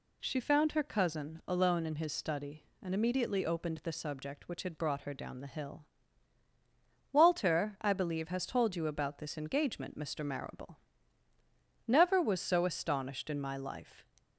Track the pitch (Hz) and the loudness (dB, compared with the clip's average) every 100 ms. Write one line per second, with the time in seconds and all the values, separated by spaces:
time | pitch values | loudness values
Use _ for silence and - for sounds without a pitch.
0 | _ _ - 262 - 294 311 311 285 220 | _ _ -4 -4 4 4 4 0 0 0
1 | 175 156 147 160 - 180 185 175 160 147 | 2 0 -6 -8 -4 2 4 4 0 -2
2 | 156 - - 147 143 156 _ _ 185 190 | -4 -4 -4 -4 -4 -12 _ _ -4 0
3 | 233 254 254 196 - 170 170 160 - - | 2 0 0 0 0 -2 -2 -4 -6 -6
4 | 151 139 139 143 - 170 185 160 160 139 | -6 -6 -8 -10 -10 -6 -8 -4 -2 -2
5 | - 139 131 127 139 160 143 - 147 _ | -6 -8 -8 -8 -8 -8 -8 -10 -18 _
6 | _ _ _ _ _ _ _ _ _ _ | _ _ _ _ _ _ _ _ _ _
7 | _ 285 339 349 190 165 214 196 214 190 | _ 6 6 6 2 2 0 -2 0 2
8 | 175 165 160 180 - 254 226 180 156 151 | 0 0 -2 -4 0 2 2 2 -2 0
9 | 143 - 147 - 151 277 294 - 131 - | -4 -4 -8 -6 -2 0 0 -2 -8 -6
10 | 147 - 147 131 - - - 160 _ _ | -8 -4 -4 -4 -6 -10 -14 -16 _ _
11 | _ _ _ _ _ _ _ _ - 262 | _ _ _ _ _ _ _ _ 2 6
12 | 359 381 269 185 - 175 175 - - 143 | 6 6 4 0 2 2 2 -2 -2 -2
13 | 131 131 - 147 139 135 135 165 160 - | -2 -6 -4 -4 -2 -4 -6 -10 -12 -20
14 | - _ _ | -20 _ _